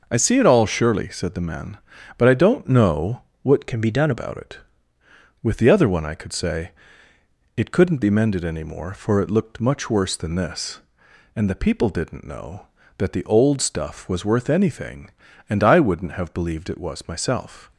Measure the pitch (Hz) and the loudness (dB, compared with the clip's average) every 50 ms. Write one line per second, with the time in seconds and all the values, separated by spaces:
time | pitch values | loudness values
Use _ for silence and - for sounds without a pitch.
0 | _ _ - 123 - - 233 277 240 175 127 117 110 101 - - 120 120 110 - | _ _ -2 -2 0 2 2 4 6 6 6 6 4 2 0 0 2 2 2 0
1 | - - - - - 87 - 90 87 82 76 69 - - 101 - _ _ - - | -4 -8 -10 -8 -8 -6 -6 -6 -6 -6 -6 -8 -10 -12 -14 -16 _ _ -20 -20
2 | - - - - 120 127 131 127 165 202 262 285 - - 127 123 110 90 76 76 | -20 -20 -2 4 4 4 6 6 4 4 4 0 0 2 4 4 4 4 2 0
3 | 78 98 123 - _ _ _ _ _ 127 139 - - - - 117 110 113 107 135 | -2 -4 -6 -8 _ _ _ _ _ 2 2 2 2 -6 -6 -2 -2 -2 0 0
4 | 156 151 120 - - - - - - _ - - _ _ _ _ _ _ _ _ | 0 0 -2 -4 -6 -10 -10 -12 -14 _ -20 -20 _ _ _ _ _ _ _ _
5 | _ _ - _ _ _ _ _ - 117 101 - 113 123 190 208 165 107 92 82 | _ _ -20 _ _ _ _ _ -2 -2 0 4 4 4 6 6 4 2 2 -2
6 | 78 76 80 - - - - - - 85 80 82 85 - _ _ _ - - _ | -4 -6 -10 -10 -12 -12 -8 -6 -4 -4 -4 -4 -6 -10 _ _ _ -20 -20 _
7 | _ _ _ _ _ _ _ _ _ _ _ - 110 - - - 180 180 170 127 | _ _ _ _ _ _ _ _ _ _ _ -6 -6 -2 4 2 4 4 2 0
8 | 101 101 101 107 110 110 95 90 85 85 80 80 78 78 80 80 80 87 98 - | 2 2 2 2 2 0 0 -2 -4 -4 -6 -6 -8 -10 -10 -10 -10 -12 -12 -8
9 | - - 104 101 92 78 107 110 - - _ - 110 123 143 - - - 117 101 | -2 0 0 0 0 2 0 -2 -2 -2 _ -2 -2 -2 -2 -2 -4 -2 0 0
10 | 95 92 - - - 80 82 92 90 76 - - - - - - _ _ _ _ | 0 0 -4 -6 -6 -4 -4 -4 -4 -4 -6 -10 -10 -12 -12 -16 _ _ _ _
11 | _ _ - _ _ _ _ - 107 95 98 - - 202 233 - - 101 82 87 | _ _ -20 _ _ _ _ -2 -2 -2 -2 0 0 0 0 0 -2 -2 -2 -4
12 | 78 - - - - - 71 52 50 65 87 101 - _ _ _ _ _ _ - | -6 -6 -10 -16 -14 -14 -14 -12 -12 -14 -16 -16 -20 _ _ _ _ _ _ -4
13 | 101 90 - 98 - - 107 110 131 143 147 135 - - - 90 73 73 - - | -4 -2 -2 -6 -2 4 4 4 6 4 2 0 -4 -6 -6 -6 -8 -8 -10 -16
14 | - - 92 87 - 101 110 123 123 - 143 185 202 160 - - 76 58 62 71 | -6 -6 -6 -4 0 0 0 0 0 0 0 2 2 0 -2 -6 -14 -14 -14 -16
15 | 71 - _ _ _ - - - _ _ 110 101 104 110 143 180 147 104 87 80 | -20 -20 _ _ _ -20 -20 -20 _ _ -2 2 4 6 6 6 4 2 0 -2
16 | 90 78 - - 90 82 _ 92 87 85 82 80 82 - 87 - 90 82 78 - | -4 -10 -6 -8 -8 -6 _ -4 -4 -4 -4 -6 -6 -8 -10 -8 -8 -10 -10 -10
17 | - - 82 - - - 131 104 - - - - - _ _ | -12 -12 -10 -6 -4 -4 -4 -4 -6 -12 -20 -20 -20 _ _